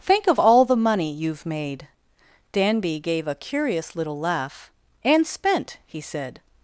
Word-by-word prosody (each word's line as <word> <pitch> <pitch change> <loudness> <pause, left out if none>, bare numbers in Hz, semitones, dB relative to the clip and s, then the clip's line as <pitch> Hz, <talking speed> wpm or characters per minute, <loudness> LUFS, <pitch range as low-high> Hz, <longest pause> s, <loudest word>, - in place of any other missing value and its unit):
Think 395 +2 +3
of 350 -6 +4
all 235 +4 +8
the 255 -1 +2
money 215 -9 +1
you've 155 0 -6
made!" 150 -4 -7 0.6
Danby 195 -5 +1
gave 160 0 -3
a 145 - -3
curious 240 - -4
little 155 -3 -5
laugh. 155 -4 -4 0.3
"And 315 +5 +5
spent," 385 +2 -2
he 155 - -11
said. 140 -3 -9
170 Hz, 155 wpm, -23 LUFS, 150-250 Hz, 0.6 s, all